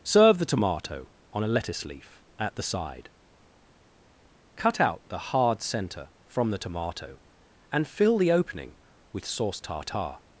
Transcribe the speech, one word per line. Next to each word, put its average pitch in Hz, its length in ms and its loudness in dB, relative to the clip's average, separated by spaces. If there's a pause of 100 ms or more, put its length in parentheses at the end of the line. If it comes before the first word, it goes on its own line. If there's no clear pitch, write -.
Serve 214 360 8
the 165 80 0
tomato 82 640 -2 (200)
on 107 120 -2
a 107 40 0
lettuce 110 380 -2
leaf 71 360 -16 (180)
at 107 160 -6
the - 80 -8
side. 71 460 -8 (1500)
Cut - 260 0
out 104 280 2
the - 200 -10
hard 120 320 2
centre 92 460 -6 (180)
from 120 240 -2
the 101 80 -2
tomato 85 640 -8 (520)
and 151 160 0
fill 214 300 2
the 180 140 4
opening 90 420 0 (400)
with 98 140 -8
sauce - 340 -4
tartare. 80 600 -6 (180)